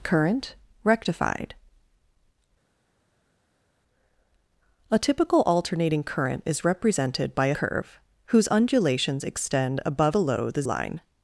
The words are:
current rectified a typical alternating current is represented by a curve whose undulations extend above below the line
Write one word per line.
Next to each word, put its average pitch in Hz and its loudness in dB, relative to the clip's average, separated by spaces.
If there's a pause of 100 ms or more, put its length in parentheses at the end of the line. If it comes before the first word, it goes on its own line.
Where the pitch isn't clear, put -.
current 175 0 (280)
rectified - -2 (3250)
a 220 2
typical 311 2
alternating 165 0
current 131 -4
is 160 -4
represented 143 0
by 135 2
a 143 0
curve - -6 (260)
whose 220 4
undulations 170 0
extend 135 -2
above 151 0
below 127 0
the 143 -4
line 64 -6 (240)